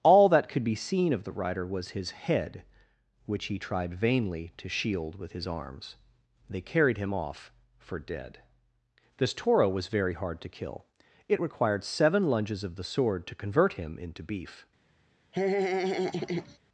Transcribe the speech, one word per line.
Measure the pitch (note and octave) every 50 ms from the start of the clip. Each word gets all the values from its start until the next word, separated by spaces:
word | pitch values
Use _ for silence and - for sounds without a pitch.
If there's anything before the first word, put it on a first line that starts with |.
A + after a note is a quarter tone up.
| -
All | D#3+ F3+ G3+ G3+ F#3+
that | E3+ D3+ - -
could | - C3+ A#2
be | A2+ A2
seen | - - - F#3+ F#3 F3+ E3+ C3
of | F#2 G2
the | G2
rider | - - F#2 F2+ F#2 F#2 F2+
was | F2+ G2 F#2 F2 -
his | - G2+ F#2 -
head, | - - - - D#3+ A2 D#2 - - G2+ - - _ - _ _ _ _ _ _ _ _ _
which | - G#2 F#2+ -
he | - G#2 F#2+
tried | - - G#2+ F#2 F2+ F2 F2+
vainly | F2+ A2 A2+ B2+ C3 A2+ F#2+ F2 D#2+ E2 E2+ _
to | - -
shield | F2+ - - - A#2 G2 F2 D#2+ D#2 E2
with | F#2+ F#2 E2
his | - F#2 E2
arms. | F2+ E2+ D#2+ C#2+ C2+ C2 - - - - - _ _ _ _ _ _ _ _ _
They | - F#2+ F#2+
carried | F2 - - E3 D3+ C3+ A2+
him | G2+ G2+ G2 G2+
off | F#2 D#2+ D2 D2 - - - _ _ _ _ _
for | _ - - F#2+ E2
dead. | - - E2+ C#2+ B1+ B1+ - - - _ _ _ _ _ _ _ _ _ _ _ _ _ _
This | - C3+ A#2+ -
toro | - - A#3 A#3+ G3 A#2
was | G2 F#2+ G2 F#2
very | - A2+ G#2 F#2+ F#2 F2+
hard | - G2 F2 E2 D#2
to | - F2+
kill. | - - - C#2+ - - _ _ _ _ _ _ _ _ _
It | - G#3 -
required | F3 - - - B2 A2 G#2 G2+ -
seven | - - - D#3 D#3 F3 G#3 G3
lunges | D#3 B2 A2 G#2+ G#2 G#2+ F#2 G2+
of | F#2 E2+
the | F#2+ F2+
sword | - - - C3 A2+ G2 F2 D#2+
to | - -
convert | - - G2+ G2+ D3 F#3 F#3+ -
him | - E2+ D#2 D#2+
into | - F2 E2+ E2 -
beef. | E2 - G#2+ F#2+ D#2+ - - - - _ _ _ _ _ _ _ _ _ _ _ _ _ - F3+ F#3+ - F#3+ G3+ F#3+ F#3 F#3 F#3+ F3+ F#3+ F#3+ - F#3 - - F3 - - F3+ E3 - - - _ _ _